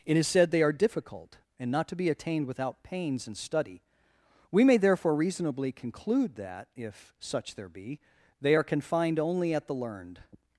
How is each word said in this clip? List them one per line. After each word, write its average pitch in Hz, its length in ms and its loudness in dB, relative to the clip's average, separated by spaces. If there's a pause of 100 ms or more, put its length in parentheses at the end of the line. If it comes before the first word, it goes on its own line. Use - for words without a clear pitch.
It 156 120 4
is 156 100 4
said 175 240 6
they 165 120 4
are 151 100 4
difficult 139 640 -4 (220)
and 123 100 -4
not 151 200 -2
to 185 60 -8
be 175 140 0
attained 156 380 -4
without 131 360 -6
pains 156 440 -6
and 107 100 -12
study; 117 460 -6 (680)
we 196 120 6
may 262 140 8
therefore 185 380 4
reasonably 147 560 -2
conclude 208 640 -2
that, 95 400 -12
if 110 440 -12
such - 360 -6
there 95 140 -12
be, 98 300 -12 (420)
they 143 140 4
are 156 100 4
confined 165 560 0
only 170 340 0
at 151 140 -4
the 147 60 -4
learned. 101 460 -8 (380)